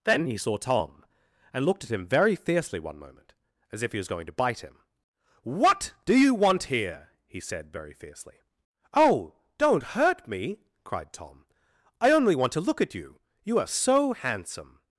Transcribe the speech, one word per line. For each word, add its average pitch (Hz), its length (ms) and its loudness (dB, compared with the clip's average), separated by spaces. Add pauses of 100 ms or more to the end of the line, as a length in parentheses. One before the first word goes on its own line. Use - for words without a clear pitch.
Then 214 220 2
he 120 120 -2
saw 107 200 -2
Tom, 92 480 -2 (480)
and 131 120 -2
looked 185 180 0
at - 80 -10
him 95 160 -4
very 175 280 4
fiercely 170 440 -4
one 78 180 -10
moment, 67 360 -20 (380)
as 110 120 -6
if 120 80 -4
he 110 60 -6
was 95 100 -6
going 85 180 -6
to 85 60 -14
bite 123 300 -2
him. - 180 -20 (640)
"What 247 500 0 (120)
do 247 120 4
you 269 160 6
want 190 300 2
here?" 90 460 -6 (160)
he - 140 -12
said, 78 320 -10
very 76 220 -14
fiercely. - 480 -20 (520)
"Oh, 208 420 4 (220)
don't 285 260 2
hurt - 460 -2
me!" 113 320 -8 (240)
cried 82 280 -8
Tom. 69 340 -20 (540)
"I 247 100 6
only 254 260 4
want 127 180 2
to 156 60 0
look - 220 -2
at - 120 -2
you; 71 260 -14 (240)
you 226 140 0
are - 80 0
so 269 480 2
handsome." 87 680 -8 (180)